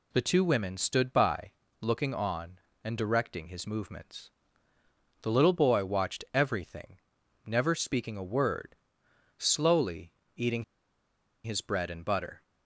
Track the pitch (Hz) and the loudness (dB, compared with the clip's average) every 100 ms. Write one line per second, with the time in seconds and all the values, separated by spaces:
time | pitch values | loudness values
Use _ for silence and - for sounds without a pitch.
0 | _ 131 - 180 180 127 95 92 - 131 | _ -2 2 2 4 0 0 -4 0 2
1 | 127 127 101 73 - _ _ _ 110 113 | 4 4 4 2 -8 _ _ _ -2 0
2 | 139 120 101 85 85 92 _ _ 113 113 | 0 -2 -2 -4 -8 -16 _ _ -8 -4
3 | 107 113 117 - 80 90 - 107 95 - | 2 0 0 -10 -10 -10 -6 -6 -6 -12
4 | - - - _ _ _ _ _ _ _ | -14 -20 -20 _ _ _ _ _ _ _
5 | _ _ 110 117 165 175 139 110 95 98 | _ _ 0 4 4 6 4 4 2 0
6 | 92 - - 131 143 107 82 - - 92 | -2 -6 -2 0 0 -2 -6 -14 -16 -20
7 | _ _ _ _ - 117 143 165 - 127 | _ _ _ _ -2 0 0 -2 -2 -2
8 | 120 104 92 123 127 58 - _ _ _ | -4 -8 -4 0 0 -2 -8 _ _ _
9 | _ _ _ _ - - 156 170 104 85 | _ _ _ _ -2 2 4 4 2 -4
10 | 87 _ _ - 120 117 117 _ _ _ | -14 _ _ -4 -2 -2 -6 _ _ _
11 | _ _ _ _ 113 104 - 95 87 85 | _ _ _ _ -8 -8 -4 -4 -4 -6
12 | 85 98 85 - _ _ | -2 -2 -2 -12 _ _